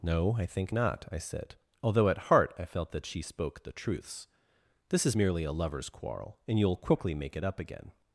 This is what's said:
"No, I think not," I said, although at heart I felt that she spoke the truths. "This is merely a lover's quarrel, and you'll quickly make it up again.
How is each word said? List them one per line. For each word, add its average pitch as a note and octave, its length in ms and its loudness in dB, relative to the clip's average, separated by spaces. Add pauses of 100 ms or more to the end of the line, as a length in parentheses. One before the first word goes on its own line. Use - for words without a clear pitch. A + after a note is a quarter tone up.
"No, E2+ 320 2
I G#2 100 0
think F#2 280 -4
not," A2+ 400 -2
I E2+ 80 -6
said, - 360 -8 (280)
although A2 260 6
at - 200 0
heart B2 280 6
I F2 80 -6
felt E2+ 260 -4
that D#2+ 140 -6
she - 160 -6
spoke - 420 -6
the - 100 -12
truths. - 540 -6 (640)
"This F3+ 160 0
is A2 120 2
merely F#2 300 4
a D2 80 -2
lover's D2+ 380 -2
quarrel, - 560 -10
and A2+ 140 2
you'll F#2+ 160 4
quickly G2+ 380 0
make C#2+ 220 -6
it D#2 80 -4
up F#2+ 160 -4
again. - 320 -12 (220)